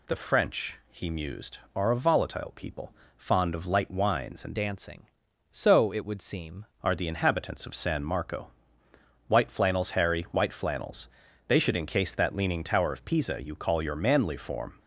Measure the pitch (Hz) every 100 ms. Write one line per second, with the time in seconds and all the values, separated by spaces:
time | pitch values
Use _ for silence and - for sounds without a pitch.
0 | - - - 127 87 - - - _ -
1 | 85 82 73 52 - - - 98 101 123
2 | 151 151 73 - - - - - - -
3 | - _ - 98 87 82 87 98 - 92
4 | 101 78 60 - 82 107 104 98 - 82
5 | - _ _ _ _ - 214 170 110 104
6 | 90 104 - 95 80 90 107 _ 104 90
7 | 85 80 160 92 - 80 - - 90 76
8 | 73 90 - 58 - _ _ _ _ -
9 | _ _ _ 113 120 - 95 92 90 92
10 | 85 85 85 92 104 - 85 69 - -
11 | - _ - _ - 143 139 104 76 -
12 | 95 - 85 92 95 85 78 101 85 67
13 | - 165 - 62 67 78 - 82 78 73
14 | 104 143 92 65 - 62 57 -